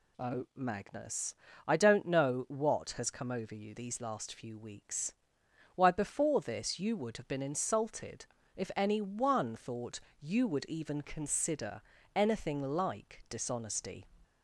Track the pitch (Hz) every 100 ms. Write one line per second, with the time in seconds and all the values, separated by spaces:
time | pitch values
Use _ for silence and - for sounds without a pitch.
0 | _ - 123 127 - - 127 101 98 104
1 | 110 - - - - - - 160 208 208
2 | - 170 139 127 127 139 147 107 - -
3 | 120 - 123 123 110 107 104 107 120 -
4 | 117 107 - - 113 107 110 101 - -
5 | - _ _ _ _ _ - - 185 180
6 | 202 - 302 170 - 107 - - 202 220
7 | 120 113 - 135 139 151 - 220 220 -
8 | - - - _ _ - - - 202 214
9 | 196 208 269 262 127 113 - 120 117 -
10 | - _ 147 214 247 143 - 160 151 147
11 | - - 147 - - 156 107 95 _ -
12 | _ 185 214 214 165 143 139 156 185 -
13 | - - - 117 - 120 110 - - 92
14 | - - - _